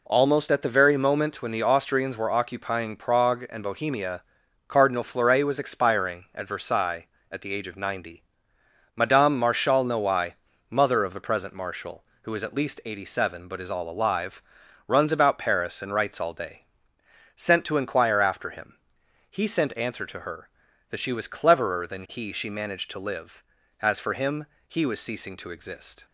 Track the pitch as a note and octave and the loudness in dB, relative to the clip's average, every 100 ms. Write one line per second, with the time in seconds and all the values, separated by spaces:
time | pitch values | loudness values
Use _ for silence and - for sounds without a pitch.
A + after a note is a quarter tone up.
0 | - A#2 C#3 D3+ - C#3+ C3 B2 C#3+ C#3+ | 2 4 6 4 2 0 2 6 6 6
1 | C3+ D3 D3+ - A#2 A2+ A2 C3+ - C3+ | 2 2 0 -4 -6 0 4 2 2 -2
2 | C3+ A2+ A2 A2+ A#2+ A#2+ - A#2 A2+ G#2+ | -2 -2 0 0 -2 -6 -4 -4 -4 -6
3 | - A#2+ B2 B2 B2 A2 G2+ G2 D#3 A#2+ | 0 4 4 0 -6 -8 -6 -4 -4 -4
4 | F#2 F2+ _ _ _ _ _ C#3 C3+ B2 | -4 -6 _ _ _ _ _ 6 6 4
5 | A2+ B2 A#2+ C3 C#3+ C3+ C#3 - A#2+ G#2+ | -4 2 4 6 4 -2 -6 2 4 4
6 | F#2 F2 - - G2+ G2 - A2+ F2+ E2+ | 0 -6 -12 -12 -6 -6 -2 0 0 -4
7 | - _ _ F#2+ G2+ G2+ F#2 F#2+ G2 G2 | -12 _ _ -12 -6 -6 -8 -6 -6 -6
8 | E2+ E2+ _ _ _ _ _ _ _ - | -12 -20 _ _ _ _ _ _ _ -2
9 | A#2 C3+ D3 C#3 A#2+ A2+ - C3+ B2 A#2 | 4 6 6 4 0 0 2 2 2 0
10 | G2+ F#2 F2 - _ _ _ B2 C#3 A#2+ | 0 0 -2 -8 _ _ _ 2 4 4
11 | F#2+ F#2 - G#2+ F#2 F#2+ F#2 - F2 E2+ | 0 -4 -4 -4 -4 -8 -8 -8 -12 -14
12 | _ _ - G#2+ G#2 C#3 D3 - A2+ G#2 | _ _ -8 -6 -4 -4 -4 -6 -10 -10
13 | G2 - G#2 E2+ F2+ F#2 F2+ F#2 E2 F2 | -6 -2 -2 -2 -12 -10 -6 -4 -4 0
14 | A2 F2+ F#2 - _ - - _ - B2+ | 0 0 -4 -12 _ -20 -20 _ 2 2
15 | D3+ D3 C#3+ - A#2+ F#2+ F2 - G2 G#2 | 2 4 2 2 0 0 0 -6 -2 -2
16 | G#2 - E2+ E2 E2 - _ _ _ _ | -2 -4 -6 -6 -12 -12 _ _ _ _
17 | _ _ _ - - E3+ - D3+ B2+ C3 | _ _ _ -6 4 4 4 -2 2 2
18 | A#2 G#2 G2 F2+ E2+ - - _ _ _ | 4 4 2 0 -10 -12 -18 _ _ _
19 | _ _ _ - G#3 - D3 A#2 A#2+ - | _ _ _ -4 0 0 0 -2 -6 -6
20 | F#2+ F#2 F2+ D#2+ - _ _ _ _ A2+ | -10 -8 -10 -10 -14 _ _ _ _ -6
21 | - A#2 - - - E3+ G#2+ F2+ F2 F#2+ | -4 -4 -6 2 4 4 4 -2 -4 -10
22 | F#2 - G#2+ G2 A2 G#2 G#2+ F#2+ - G2 | -10 -10 -8 -6 -6 -6 -6 -8 -10 -8
23 | G2 F2 E2+ - _ _ _ _ A2 G2+ | -6 -6 -10 -20 _ _ _ _ 0 0
24 | G#2+ G2+ C3+ D3+ D3 _ _ E3 D3 G#2 | -4 -2 -2 -4 -10 _ _ -2 -2 -2
25 | - G#2+ - F#2 F2+ E2+ F#2 F2 - - | -6 -8 -10 -12 -12 -12 -12 -12 -14 -16
26 | - | -18